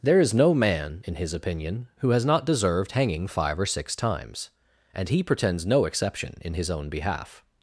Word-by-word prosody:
There 170 Hz, +8 st, +7 dB
is 155 Hz, -10 st, +4 dB
no 145 Hz, +9 st, +7 dB
man, 85 Hz, -, +1 dB
in 85 Hz, -3 st, -7 dB
his 85 Hz, -2 st, -4 dB
opinion, 85 Hz, +7 st, -6 dB
who 130 Hz, -, +1 dB
has 120 Hz, 0 st, +3 dB
not 155 Hz, +3 st, +3 dB
deserved 95 Hz, -, +1 dB
hanging 110 Hz, -9 st, 0 dB
five 80 Hz, -3 st, -2 dB
or 100 Hz, -, 0 dB
six -, -, -2 dB
times; -, -, -4 dB, 0.4 s
and 95 Hz, -1 st, -5 dB
he 175 Hz, +6 st, +2 dB
pretends 90 Hz, -, 0 dB
no -, -, +5 dB
exception -, -, -3 dB
in 85 Hz, -1 st, -8 dB
his 90 Hz, +1 st, -3 dB
own 75 Hz, -4 st, -5 dB
behalf. -, -, -6 dB
95 Hz, 195 wpm, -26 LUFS, 85-130 Hz, 0.4 s, There